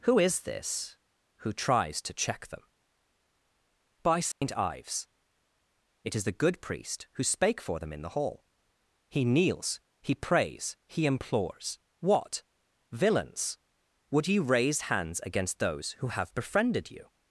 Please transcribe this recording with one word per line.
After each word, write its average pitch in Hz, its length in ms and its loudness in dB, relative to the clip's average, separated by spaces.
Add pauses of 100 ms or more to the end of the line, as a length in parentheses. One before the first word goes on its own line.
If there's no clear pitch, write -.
Who 214 120 6
is 180 220 4
this - 580 -8 (480)
who 107 80 -2
tries 98 480 0
to - 120 -10
check - 340 -4
them? - 140 -12 (1400)
By 170 180 4
Saint - 380 -2
Ives! - 500 -4 (960)
it - 120 -6
is 107 80 0
the 107 80 0
good 165 280 0
priest - 540 -8
who 135 100 -4
spake - 380 2
for 85 160 -4
them 78 160 -8
in 73 80 -10
the 80 140 -10
hall. 143 280 -4 (680)
He 139 140 0
kneels, 123 560 2 (220)
he 139 140 0
prays, 98 600 -2 (120)
he 160 180 -2
implores! 123 720 -2 (220)
What! - 420 0 (500)
villains, 123 680 0 (500)
would 147 180 2
ye 202 120 4
raise 127 500 2
hands 85 340 -2
against 95 360 -2
those 78 400 -2
who 131 80 -4
have 101 260 -4
befriended 196 560 0
you? - 220 -18 (200)